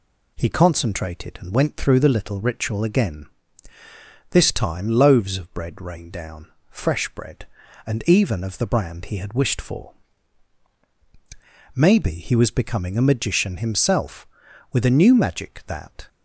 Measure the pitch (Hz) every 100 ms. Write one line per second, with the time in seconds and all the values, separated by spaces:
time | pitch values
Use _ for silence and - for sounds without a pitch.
0 | _ _ _ - 113 - 175 - 117 95
1 | 92 85 - - 87 107 147 - - 131
2 | 143 117 - 101 113 120 - 104 110 120
3 | 101 76 - _ _ _ - - - -
4 | - - _ 180 - - 90 85 104 113
5 | 147 131 98 95 85 87 85 - 90 85
6 | 85 87 80 78 80 _ _ - - 147
7 | - - 80 78 - - - - - 110
8 | - 190 180 95 95 - 110 117 87 85
9 | - 98 101 117 135 - - - - _
10 | _ _ _ _ _ _ _ _ _ _
11 | _ - _ - _ _ _ - 160 220
12 | 90 82 - 120 120 - - 110 90 104
13 | 135 127 107 - 101 90 113 107 - 180
14 | 76 - - _ _ - _ 123 123 131
15 | 208 254 117 - - - - 78 80 -
16 | - _